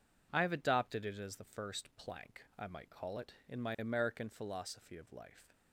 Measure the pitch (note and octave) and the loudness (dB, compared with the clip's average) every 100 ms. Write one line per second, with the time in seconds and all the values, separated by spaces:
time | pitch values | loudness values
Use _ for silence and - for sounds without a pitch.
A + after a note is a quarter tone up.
0 | _ _ _ D3+ F3 E3 C#3+ B2+ - A2+ | _ _ _ 2 4 4 6 6 4 -2
1 | G#2 G2+ G2 - G#2 - G#2 - - - | -2 -4 -6 -8 -10 -6 -4 -4 -8 -12
2 | - F2 - - - - G2+ E2 - - | -10 -8 -10 -18 -18 -8 -6 -6 -10 -6
3 | F2+ G#2+ B2 - - B2+ A#2 A2+ A2+ A#2+ | -4 -4 -6 -14 -8 -2 -2 0 2 4
4 | A#2 - A2 - G#2 F#2+ F2+ - - E2+ | 4 2 -6 -4 -4 -4 -4 -10 -10 -14
5 | D#2+ B1+ G1+ - - _ _ | -12 -12 -14 -18 -20 _ _